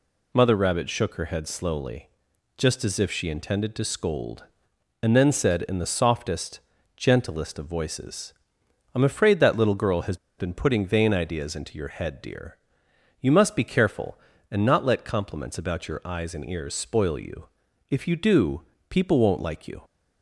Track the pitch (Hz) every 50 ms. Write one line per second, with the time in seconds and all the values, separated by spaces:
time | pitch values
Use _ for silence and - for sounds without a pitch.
0 | _ _ _ _ _ _ _ 127 123 120 113 98 98 92 87 85 71 - - -
1 | 113 95 - - 82 - - 80 78 - - - 90 87 80 73 67 62 58 73
2 | - _ _ _ _ _ _ _ _ _ _ - - 131 123 - - 104 92 -
3 | 101 90 - - - 82 76 76 - - 101 98 107 107 107 - 110 - - -
4 | - 87 78 67 58 57 57 - - _ _ _ _ _ _ _ _ _ _ _
5 | - 110 113 127 139 147 139 - - 101 87 82 - - 95 90 82 - - -
6 | 127 120 120 - - - 87 - - - - - _ _ _ _ _ _ _ _
7 | - 131 127 127 120 - 80 78 73 - - - 76 80 87 82 78 80 - -
8 | - - - - - - _ _ _ _ _ _ _ _ _ _ _ _ _ 127
9 | 131 139 - - 214 214 208 165 147 110 - 110 113 107 101 98 110 98 90 85
10 | 82 - 95 - _ _ _ _ 98 90 90 - - 143 127 107 98 92 110 107
11 | 110 107 104 90 85 82 85 78 71 76 - 76 69 - - 78 73 69 - -
12 | 92 80 71 64 - 58 50 50 - - - _ _ _ _ _ _ _ _ _
13 | _ _ _ _ - 127 147 185 214 - - - 120 - - 131 113 101 - -
14 | - - - _ _ _ _ _ _ _ - 101 104 120 147 - - 135 113 -
15 | - - - 107 98 - - 78 65 65 - - 82 90 85 82 - - 80 -
16 | _ 87 90 85 85 82 - 78 - 67 90 85 73 73 - - - - - 113
17 | 101 87 76 60 50 50 50 50 - _ _ _ _ _ _ _ _ _ 143 135
18 | - 170 170 160 - 220 202 156 - 71 69 78 - _ _ _ _ _ - 185
19 | 185 185 170 127 113 104 95 55 - 82 - - - - - - - _ _ _
20 | _ _ _ _